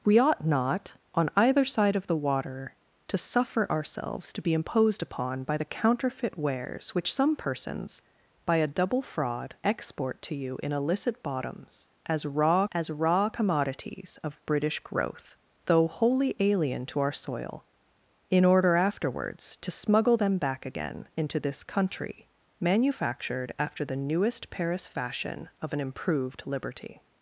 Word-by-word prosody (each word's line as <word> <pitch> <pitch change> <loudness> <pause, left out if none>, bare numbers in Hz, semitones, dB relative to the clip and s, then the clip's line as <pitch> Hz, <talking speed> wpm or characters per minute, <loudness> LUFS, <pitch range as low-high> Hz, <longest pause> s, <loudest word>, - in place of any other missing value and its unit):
We 210 +1 +7
ought 260 - +5
not, 145 +5 0 0.2
on 165 -3 +3
either 260 +7 +6
side 210 -7 +3
of 195 -1 -2
the 170 - +2
water, 135 -2 -2 0.3
to 190 - 0
suffer 235 0 +1
ourselves 155 +3 -4
to - - -6
be 165 - +1
imposed 215 +7 +3
upon 130 +1 -4
by 150 +3 -1
the 155 - -3
counterfeit 240 - 0
wares 135 0 -3
which 180 0 +2
some 280 +3 +3
persons, - - -5 0.4
by 170 - +3
a 155 -1 +3
double 185 - 0
fraud, 125 - -4
export 145 - -2
to 155 - -5
you 130 -2 -5
in - - -2
illicit 180 - -1
bottoms, 130 -4 -7 0.2
as 155 -2 0
raw 155 +6 +4
as 165 -2 -1
raw 165 +6 +3
commodities 180 - -2
of 150 -1 -6
British 150 0 +1
growth, - - -5 0.3
though 165 -1 +5
wholly 250 +10 +2
alien 175 -11 +2
to 145 - -2
our 140 +1 +1
soil, - - -4 0.7
in 185 -1 +7
order 180 -1 +7
afterwards 195 +4 -1
to - - -3
smuggle 220 +2 +4
them 195 -3 +2
back 135 -3 -2
again 75 - -7
into 155 -1 -1
this 140 -1 -4
country, 195 -1 -3 0.3
manufactured 175 - +1
after 150 0 -2
the 135 -1 -5
newest 165 - 0
Paris 175 +1 -2
fashion 125 -4 -5
of 155 - -6
an 145 - -1
improved 135 -1 -2
liberty. 135 -1 -7
165 Hz, 150 wpm, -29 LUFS, 140-200 Hz, 0.7 s, We